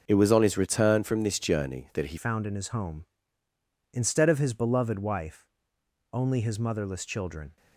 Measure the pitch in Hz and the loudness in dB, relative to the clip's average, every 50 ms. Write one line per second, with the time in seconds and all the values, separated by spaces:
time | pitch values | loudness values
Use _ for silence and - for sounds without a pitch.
0 | _ - 104 98 104 101 113 113 110 101 - 98 95 - - - 110 107 107 110 | _ 4 4 6 6 6 6 6 6 4 2 0 -2 0 2 4 4 4 4 2
1 | 104 - 113 110 110 104 - - - - 87 76 71 67 65 64 64 _ _ - | 2 0 -2 0 0 -2 -2 -2 0 0 0 0 0 -4 -6 -10 -12 _ _ -6
2 | 73 73 82 82 - 120 113 110 104 104 101 101 92 - - 113 98 85 78 78 | -4 -4 -8 -6 -4 -4 -4 -2 -4 -4 -6 -6 -8 -6 -6 -6 -6 -6 -8 -10
3 | 80 _ _ _ _ _ _ _ _ _ _ _ _ _ _ _ _ _ _ 123 | -14 _ _ _ _ _ _ _ _ _ _ _ _ _ _ _ _ _ _ -2
4 | 117 - - - 156 160 160 135 147 131 113 - 117 117 123 127 123 113 110 98 | -2 0 2 4 4 4 4 2 0 -2 -2 -2 0 0 2 0 0 0 -2 -4
5 | 98 104 104 92 80 80 - - _ _ _ _ _ _ _ _ _ _ _ _ | -2 -4 -4 -4 -6 -8 -14 -18 _ _ _ _ _ _ _ _ _ _ _ _
6 | _ _ - 120 127 131 131 123 107 117 107 104 117 117 110 107 104 98 95 87 | _ _ -4 -2 -2 0 0 0 -2 -2 -2 -2 -4 -4 -2 -4 -4 -4 -6 -8
7 | - - - 110 95 87 80 78 76 73 _ _ _ _ _ | -8 -8 -6 -6 -6 -6 -8 -10 -12 -14 _ _ _ _ _